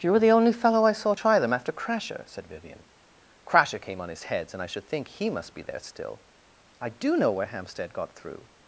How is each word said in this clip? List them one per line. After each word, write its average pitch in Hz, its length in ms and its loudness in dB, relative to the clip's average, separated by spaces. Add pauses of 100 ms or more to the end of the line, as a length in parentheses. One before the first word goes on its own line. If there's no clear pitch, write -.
"You 175 100 2
were 214 80 6
the 220 120 8
only 226 200 8
fellow 226 340 4
I 220 80 4
saw 208 220 0
try 220 260 4
them 120 140 2
after - 200 -2
Crasher," - 540 -6
said - 200 -14
Vivian. 78 380 -18 (600)
"Crasher 143 360 2
came 95 200 -10
on 87 80 -8
his 82 160 -12
heads, 87 280 -4
and 95 100 -8
I 90 40 -6
should - 200 -10
think 147 220 -6
he 214 200 -6
must 120 260 -8
be 78 80 -14
there - 160 -10
still. - 420 -12 (600)
I 120 80 -6
do 285 280 -2
know 127 160 4
where 95 140 -2
Hampstead 92 460 -10
got 87 220 -8
through." - 340 -16 (180)